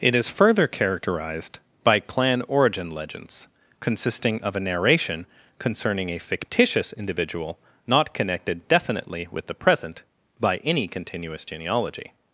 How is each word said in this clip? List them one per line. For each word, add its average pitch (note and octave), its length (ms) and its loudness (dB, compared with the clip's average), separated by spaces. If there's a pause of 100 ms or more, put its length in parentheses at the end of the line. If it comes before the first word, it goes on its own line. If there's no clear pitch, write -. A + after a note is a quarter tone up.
It A#2+ 140 4
is A#2+ 120 4
further G#3 380 6
characterized E2+ 920 -2 (240)
by G#2+ 160 6
clan B2+ 480 0
origin A2+ 420 2
legends, D#2 580 -10 (320)
consisting A2 640 -2
of G2 140 -4
a G2 40 -2
narration F#2 680 0 (320)
concerning G2+ 500 -2
a E2+ 80 -6
fictitious - 760 0
individual E2+ 680 -4 (260)
not C#3 280 4
connected F2+ 560 -2
definitely F#2 600 0
with E2 160 -6
the - 80 -10
present - 500 0 (360)
by F#2+ 240 2
any C#3+ 240 0
continuous E2+ 560 -8
genealogy. E2+ 680 -4 (200)